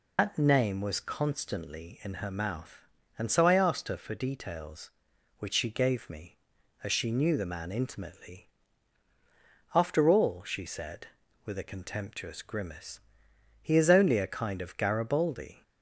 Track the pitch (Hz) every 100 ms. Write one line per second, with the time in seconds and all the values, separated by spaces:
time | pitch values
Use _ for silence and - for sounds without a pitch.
0 | _ - 202 - 143 139 110 98 101 -
1 | - - 147 139 - 92 76 78 82 -
2 | 101 92 104 95 107 82 82 - _ _
3 | _ - 117 - 170 185 185 - - 90
4 | - 107 131 135 - 82 78 78 - _
5 | _ _ _ _ 104 - 117 110 127 123
6 | - 78 87 _ _ _ _ _ 104 -
7 | 120 120 160 143 90 87 85 107 127 -
8 | 87 - - 90 _ _ _ _ _ _
9 | _ _ _ _ _ _ _ 170 180 -
10 | 151 208 151 87 90 - 85 - 78 85
11 | - _ _ _ - 98 - 95 - 107
12 | 98 - 87 - - 107 90 78 - -
13 | _ _ _ _ _ _ - 160 156 185
14 | 190 110 95 - 110 95 90 - 101 110
15 | 113 147 175 123 71 - _ _